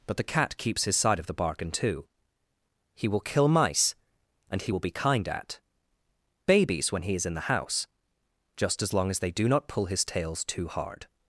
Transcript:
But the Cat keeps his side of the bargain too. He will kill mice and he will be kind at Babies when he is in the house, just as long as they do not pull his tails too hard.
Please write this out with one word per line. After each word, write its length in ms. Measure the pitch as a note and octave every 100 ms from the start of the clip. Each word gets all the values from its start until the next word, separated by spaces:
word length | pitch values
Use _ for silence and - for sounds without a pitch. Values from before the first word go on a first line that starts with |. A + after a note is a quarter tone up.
| -
But 100 | G#2
the 60 |
Cat 340 | A2 D#3+ D3 -
keeps 260 | A#2 G#2
his 140 | - -
side 220 | A#2 G2
of 80 | E2
the 60 |
bargain 380 | E2 E2 - E2
too. 340 | - A#2+ D2+ - _ _ _ _ _ _ _ _
He 140 | - A2
will 120 | G2+
kill 280 | - D3 D3
mice 480 | D#3+ A#2 - - - _ _ _ _ _
and 120 | G2
he 100 | -
will 100 | F#2
be 120 | F2+
kind 360 | - C#3 C3 E2+
at 320 | D2+ - - _ _ _ _ _ _ _ _
Babies 460 | - G3+ D#3 E2 -
when 120 | F#2+
he 100 | F2+
is 140 | F#2 F2+
in 80 |
the 60 | E2
house, 440 | - A#2+ - - - _ _ _ _ _ _ -
just 240 | F#2+ -
as 100 | G2+
long 200 | G2+ F#2+
as 80 | F#2+
they 100 | F#2
do 180 | F2+ A2+
not 200 | C#3+ -
pull 180 | -
his 180 | F#2 F#2+
tails 400 | - - D#2+ E2
too 240 | - - E2
hard. 380 | - - - - _